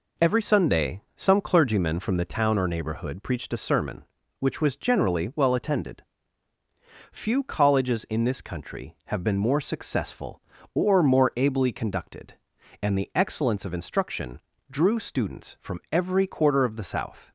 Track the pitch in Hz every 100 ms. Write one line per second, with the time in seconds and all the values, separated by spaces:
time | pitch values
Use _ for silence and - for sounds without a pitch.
0 | _ _ 165 220 - 208 170 85 69 92
1 | _ - - 202 - 175 135 107 85 82
2 | - 90 87 - 110 107 90 85 76 73
3 | 73 85 - 123 - 117 - 135 73 53
4 | - _ _ _ 135 - 151 - - 240
5 | 110 87 95 151 131 127 - 139 73 -
6 | _ _ _ _ _ _ _ _ _ -
7 | - - 208 254 269 - 143 139 127 113
8 | - 110 117 131 - 80 - - 69 _
9 | - 101 92 98 107 143 - 160 - -
10 | - - 67 - _ - - - 208 190
11 | 147 131 127 - 139 135 131 - 110 95
12 | - - - - _ _ - - 104 98
13 | 98 - 196 - 135 104 92 87 - -
14 | - - 67 62 _ _ _ 131 180 233
15 | - - 95 65 - - - - _ 170
16 | 180 185 190 - 147 139 123 110 98 82
17 | 57 - -